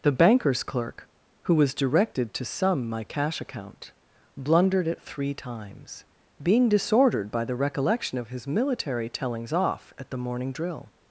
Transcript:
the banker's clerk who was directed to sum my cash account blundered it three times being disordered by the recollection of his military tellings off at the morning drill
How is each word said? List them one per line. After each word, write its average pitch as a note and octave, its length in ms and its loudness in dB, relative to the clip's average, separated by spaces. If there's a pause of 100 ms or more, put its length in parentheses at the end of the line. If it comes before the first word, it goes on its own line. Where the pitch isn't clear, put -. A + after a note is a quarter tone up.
the D3+ 80 4
banker's E3+ 520 4
clerk - 440 -6 (360)
who F3+ 100 2
was D3 220 4
directed C3+ 580 0
to B2+ 120 -6
sum D3+ 440 0
my A2+ 140 -4
cash D3+ 360 -2
account - 540 -12 (420)
blundered E3+ 520 2
it - 120 -4
three C#3 360 -6
times G#2 720 -12 (360)
being A3+ 280 4
disordered G3+ 600 2
by A#2 160 -2
the B2 100 -2
recollection C#3 640 -2
of A#2 120 -6
his B2+ 180 -8
military D3 600 -2
tellings A#2 440 -4
off E3 460 -2
at C3+ 100 -12
the C3 80 -6
morning B2 340 -4
drill C#3+ 400 -6 (180)